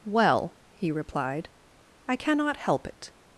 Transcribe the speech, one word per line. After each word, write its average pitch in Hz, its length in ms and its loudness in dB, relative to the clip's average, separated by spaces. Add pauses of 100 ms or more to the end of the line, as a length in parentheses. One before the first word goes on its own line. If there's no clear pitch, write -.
"Well," 202 540 2 (140)
he 165 200 -2
replied, 147 580 -4 (580)
"I 254 80 0
cannot 294 420 0
help - 320 -2
it." - 240 -14 (260)